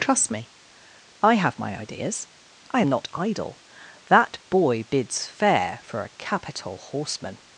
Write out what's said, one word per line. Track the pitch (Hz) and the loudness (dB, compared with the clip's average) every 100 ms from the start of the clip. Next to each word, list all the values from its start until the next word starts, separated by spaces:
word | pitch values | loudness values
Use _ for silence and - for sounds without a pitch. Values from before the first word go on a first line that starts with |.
"Trust | - 254 - | 2 0 0
me. | 110 113 - - - - - - - | -4 -10 -20 -20 -20 -20 -20 -20 2
I | 208 | 4
have | 233 160 - | 4 2 -2
my | - - | -8 -8
ideas. | 107 - 175 - - - - - - | -10 -6 -6 -6 -12 -20 -20 -20 -4
I | 262 | 0
am | 160 | 2
not | 123 - | 2 -2
idle. | - 196 190 80 - - - - - - | -6 -4 -4 -6 -10 -20 -20 -20 -20 4
That | 202 - - - | 4 4 -6 0
boy | 190 151 113 110 | 2 4 2 0
bids | 139 117 - - | 0 0 -6 -10
fair | - 208 143 90 - | 0 4 4 2 -6
for | - 110 | -8 -8
a | 95 - | -8 -10
capital | - 113 - - - 92 | -6 -6 -6 -12 -10 -12
horseman. | - 139 151 - 92 98 - | -8 -8 -6 -8 -10 -12 -20